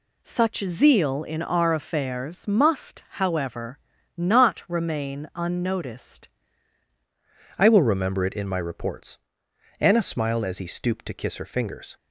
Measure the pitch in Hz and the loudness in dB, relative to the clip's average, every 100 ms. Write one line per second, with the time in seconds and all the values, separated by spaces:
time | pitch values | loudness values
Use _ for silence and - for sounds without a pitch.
0 | _ _ - - 226 - 190 170 294 240 | _ _ -8 0 0 0 -6 4 6 6
1 | 147 139 160 160 - 175 170 156 - 156 | 2 -2 -4 -6 -2 2 2 0 -2 -2
2 | 131 123 135 175 - 202 302 311 - - | -2 -4 -6 -8 -2 2 2 2 -8 -18
3 | _ - 190 165 131 117 117 131 _ _ | _ -2 0 0 -2 -6 -8 -12 _ _
4 | _ - 175 233 247 - - 170 165 151 | _ -4 2 4 4 2 -6 -4 -2 -4
5 | 139 139 151 - 175 180 180 190 143 113 | -4 -8 -10 -6 -4 -2 -2 -4 -6 -10
6 | - - - _ _ _ _ _ _ _ | -14 -16 -20 _ _ _ _ _ _ _
7 | _ _ _ _ - - 202 220 123 95 | _ _ _ _ -18 2 6 6 6 2
8 | 95 95 92 101 101 92 85 - 101 80 | 0 0 0 -2 -2 -2 -4 -4 -6 -6
9 | - - _ _ _ _ _ _ 165 226 | -12 -14 _ _ _ _ _ _ 2 4
10 | - - 113 117 101 90 90 - 120 110 | 2 0 0 0 -2 -4 -6 -2 -2 -2
11 | - - 98 - - 127 110 73 - - | -6 -4 -4 -4 -6 -4 -4 -8 -12 -14
12 | _ | _